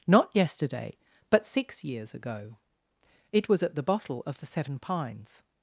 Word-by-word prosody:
Not 205 +5 +9
yesterday, 160 - 0 0.3
but 215 0 +6
six 265 +4 -2
years 115 -5 -7
ago. 110 -2 -9 0.7
It 210 0 +3
was 200 -4 +6
at 175 -2 0
the 150 - -2
bottle 190 - -1
of 145 -2 -7
the - - -12
Seven 140 -3 -4
Pines. 125 - -6
150 Hz, 160 wpm, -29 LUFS, 120-195 Hz, 0.7 s, Not